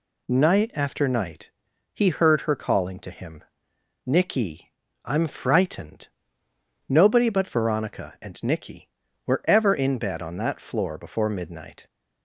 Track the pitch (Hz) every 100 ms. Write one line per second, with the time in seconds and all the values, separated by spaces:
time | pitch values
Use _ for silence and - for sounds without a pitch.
0 | _ _ - 127 151 196 220 - 143 -
1 | 139 123 87 80 - _ _ _ _ -
2 | 202 - 160 151 - 147 - 104 92 90
3 | 92 - 85 80 _ _ _ _ _ _
4 | - 151 180 135 98 78 _ _ _ _
5 | - 143 165 - 127 156 190 - 78 -
6 | - _ _ _ _ _ _ _ - 135
7 | 202 240 240 196 185 120 113 110 110 -
8 | 76 - 101 90 113 160 - 69 _ _
9 | _ _ - 127 - 202 214 156 135 127
10 | 107 82 82 87 120 - - 113 90 78
11 | - - 107 101 85 82 85 - - _
12 | _ _